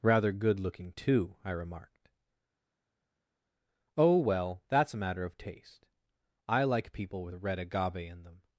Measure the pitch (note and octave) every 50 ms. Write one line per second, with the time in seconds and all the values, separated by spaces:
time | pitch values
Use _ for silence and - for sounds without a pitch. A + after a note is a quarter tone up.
0 | - A2+ A2+ A2+ G#2 G#2 F#2+ G2+ A2+ A2 G#2 G2+ F#2+ F#2 - - F2+ F2+ - -
1 | - - C3+ A#2 F2+ E2 F#2 _ - G2 F2+ E2+ E2+ E2+ F2 E2 - _ _ _
2 | _ _ _ _ _ _ _ _ _ _ _ _ _ _ _ _ _ _ _ _
3 | _ _ _ _ _ _ _ _ _ _ _ _ _ _ _ _ _ _ _ -
4 | D3+ E3+ F3+ F3+ D3 A2 F#2+ F#2 F2+ F2+ F2+ F2+ _ _ C#3 C#3 D3+ - - G#2+
5 | G2 F#2 F#2 F#2 F2+ F2 _ - - G#2 - - _ - - _ _ _ _ _
6 | _ _ _ _ _ _ _ _ _ - A2+ B2+ C#3 C3+ B2 A2+ - - - -
7 | G2 F#2 - F#2+ F2 F2 F2+ F2+ F#2+ G2 F#2+ F2+ F2+ F2 G2+ G2 F#2 F#2 F2 F2+
8 | E2+ E2+ F2 F2 E2+ F2 E2+ F2+ _ _ _